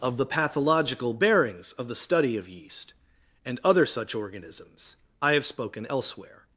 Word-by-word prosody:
Of 125 Hz, -1 st, -2 dB
the 135 Hz, -, +1 dB
pathological 150 Hz, -5 st, +1 dB
bearings 115 Hz, -, +3 dB
of 125 Hz, -2 st, -9 dB
the 120 Hz, -, -7 dB
study 135 Hz, +1 st, +2 dB
of 95 Hz, -4 st, -7 dB
yeast, 90 Hz, -1 st, -12 dB, 0.5 s
and 125 Hz, -1 st, -6 dB
other 190 Hz, -1 st, +6 dB
such -, -, -3 dB
organisms, 100 Hz, -6 st, -9 dB, 0.3 s
I 145 Hz, +1 st, +4 dB
have 145 Hz, -1 st, +3 dB
spoken -, -, -5 dB
elsewhere. -, -, -5 dB
130 Hz, 155 wpm, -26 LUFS, 110-150 Hz, 0.5 s, other